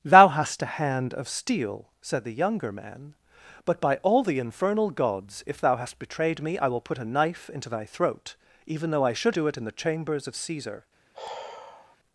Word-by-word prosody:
"Thou 190 +1 +13
hast 150 -2 -2
a - - -5
hand 130 -5 -1
of - - -7
steel,' - - -3
said - - -3
the 115 - -8
younger 185 - -1
man, 120 +9 -14 0.5
"but 175 -1 +1
by 140 -4 +2
all 235 +8 +4
the 135 - 0
infernal 195 - 0
gods, 100 - -3
if 145 0 -8
thou 125 - +5
hast 125 -1 -9
betrayed 160 -1 -2
me, 160 +5 -3
I 135 - +2
will 120 -1 -3
put - - -6
a 125 - -8
knife 150 +8 -1
into 140 -5 -10
thy 115 -2 -6
throat, - - -3 0.3
even 160 +1 -4
though 150 -4 +2
I 120 - +2
should 235 - +1
do 160 -3 0
it 150 - -1
in 120 - -8
the 110 - -6
chambers 155 -2 -3
of - - -10
Caesar." 150 -7 -7
150 Hz, 200 wpm, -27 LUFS, 125-165 Hz, 0.5 s, Thou